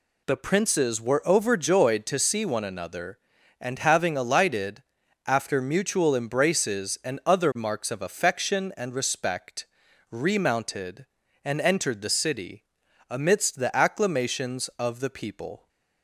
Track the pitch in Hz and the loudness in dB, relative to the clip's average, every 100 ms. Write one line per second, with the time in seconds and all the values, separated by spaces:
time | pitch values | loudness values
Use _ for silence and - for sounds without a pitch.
0 | _ _ - 131 - 196 220 - 123 110 | _ _ -2 -2 2 0 2 2 0 0
1 | 113 139 - 202 214 226 135 190 131 107 | 0 0 4 4 4 0 4 4 6 4
2 | - 139 - 214 208 117 101 92 85 90 | -2 -2 0 0 0 -2 -2 -6 -8 -8
3 | 87 101 _ _ _ _ 127 131 156 165 | -10 -14 _ _ _ _ -10 0 4 4
4 | 170 143 120 147 190 113 98 104 _ _ | 4 -2 2 2 2 0 -6 -10 _ _
5 | _ _ - 135 - 139 131 170 208 190 | _ _ 0 0 2 -2 0 -2 0 2
6 | 160 127 117 123 151 - - 98 98 - | 2 2 0 2 2 2 -2 -4 -6 -8
7 | 127 135 - 185 170 117 107 107 - 107 | -8 -4 2 2 2 0 -4 -4 -6 -6
8 | 95 - 175 185 - 196 190 - 123 127 | -8 0 0 0 -2 -2 -4 -8 -6 -4
9 | 131 - 101 90 - - - _ _ _ | -4 -2 -4 -4 -8 -14 -14 _ _ _
10 | _ 117 160 208 165 117 110 104 90 98 | _ -4 0 2 2 0 -2 -8 -8 -12
11 | - _ _ _ 143 147 156 190 143 107 | -20 _ _ _ -6 0 2 2 0 -2
12 | 101 - 160 117 90 95 _ _ _ _ | -2 -2 -2 -4 -8 -14 _ _ _ _
13 | _ 123 151 202 - - 123 123 165 - | _ -2 2 2 0 -2 0 4 2 2
14 | 208 139 123 - 127 127 - - 120 120 | 0 0 -2 -4 -6 -6 -8 -4 -4 -2
15 | 131 - 110 - 85 - _ _ _ _ | -6 -6 -10 -8 -12 -12 _ _ _ _